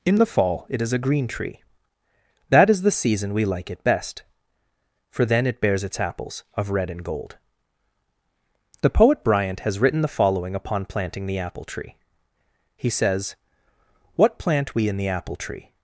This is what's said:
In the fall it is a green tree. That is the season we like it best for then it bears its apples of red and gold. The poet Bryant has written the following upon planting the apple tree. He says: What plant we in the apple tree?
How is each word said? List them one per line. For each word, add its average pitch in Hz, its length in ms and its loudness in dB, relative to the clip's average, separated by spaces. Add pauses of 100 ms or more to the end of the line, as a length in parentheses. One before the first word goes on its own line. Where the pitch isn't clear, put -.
In 190 100 4
the 220 100 6
fall 92 440 0
it 117 120 -4
is 117 120 -2
a 127 40 0
green 131 300 -2
tree. - 340 -10 (880)
That 165 200 8
is 98 120 2
the 98 100 2
season 104 420 -2
we 107 120 0
like 90 240 -4
it - 140 -12
best - 400 -2 (880)
for 123 140 0
then 117 200 0
it 123 160 -2
bears 98 220 2
its - 160 -8
apples - 460 -8 (100)
of 101 160 -4
red 95 180 -2
and 87 140 -10
gold. 82 340 -8 (1400)
The 139 80 4
poet 262 340 6
Bryant 101 360 0
has 98 200 -4
written 147 220 2
the 151 60 0
following 95 460 0
upon 98 320 -4
planting 98 400 -6
the 98 120 -4
apple 90 260 -8
tree. - 320 -12 (800)
He 127 100 -4
says: 101 480 -2 (800)
What - 240 2
plant 143 360 -2
we 107 140 0
in 98 80 -4
the 98 120 -4
apple 90 280 -6
tree? - 360 -14 (120)